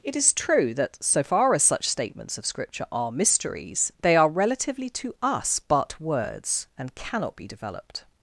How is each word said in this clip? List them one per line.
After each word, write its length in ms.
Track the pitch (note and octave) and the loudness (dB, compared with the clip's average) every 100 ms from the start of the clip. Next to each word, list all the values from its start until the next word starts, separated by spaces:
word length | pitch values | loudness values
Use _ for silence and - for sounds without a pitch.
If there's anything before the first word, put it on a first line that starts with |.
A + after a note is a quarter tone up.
It 120 | - | -4
is 180 | C#4+ C#4 | 2 2
true 400 | - - D4+ B2+ | 2 2 2 2
that, 240 | B2+ C3 - | 0 -2 -2
so 180 | - D#3 | 0 2
far 320 | C#3 F#3 C4 | 2 2 4
as 100 | F3+ | 4
such 240 | - D#3+ - | 4 2 -2
statements 500 | - A2 A2+ - - | -4 -4 -8 -12 -6
of 80 | |
Scripture 400 | - - - - - | -6 -6 -10 -8 -6
are 200 | A#2 A#2+ | -4 -4
mysteries, 800 | B2 A3+ - - D#2+ - - - _ | 0 2 2 0 -8 -8 -4 -4 _
they 140 | F3 | 4
are 140 | E3 D#3 | 6 6
relatively 600 | E3+ G#3 C4 - C4+ B3+ | 4 0 0 -4 -4 -8
to 240 | - B3 - | -8 -10 -4
us 380 | C4+ C4+ - - _ | -2 -2 -2 -4 _
but 320 | D3 - - | 2 2 -6
words, 680 | D#3+ C#3 G#2+ G#2 - - - - | -2 -2 -2 -6 -4 -4 -4 -10
and 180 | C3 | -10
cannot 400 | - - A3+ D3+ | -10 -6 -4 -4
be 120 | - | -8
developed. 600 | G2+ G#2+ G#2+ F2+ _ - _ _ | -14 -10 -8 -10 _ -14 _ _